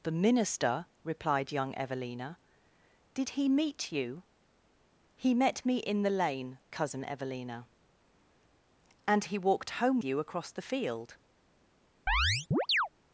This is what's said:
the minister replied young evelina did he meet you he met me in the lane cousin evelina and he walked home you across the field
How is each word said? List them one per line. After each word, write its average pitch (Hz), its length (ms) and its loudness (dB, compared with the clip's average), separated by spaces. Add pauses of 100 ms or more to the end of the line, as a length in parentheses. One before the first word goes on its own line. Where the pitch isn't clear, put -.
the 160 80 -2
minister 175 760 2 (160)
replied 151 480 0
young 135 240 -2
evelina 127 640 -6 (720)
did 262 180 -2
he 277 160 0
meet 285 440 0
you 139 320 -4 (920)
he 254 200 2
met 254 280 2
me 254 140 2
in 208 240 0
the 202 80 2
lane 135 480 -2 (140)
cousin 135 340 -2
evelina 127 640 -6 (1400)
and 208 180 6
he 196 120 -4
walked 190 440 0
home 254 220 4
you 135 160 0
across 160 320 -6
the - 180 -10
field 123 480 -4 (2000)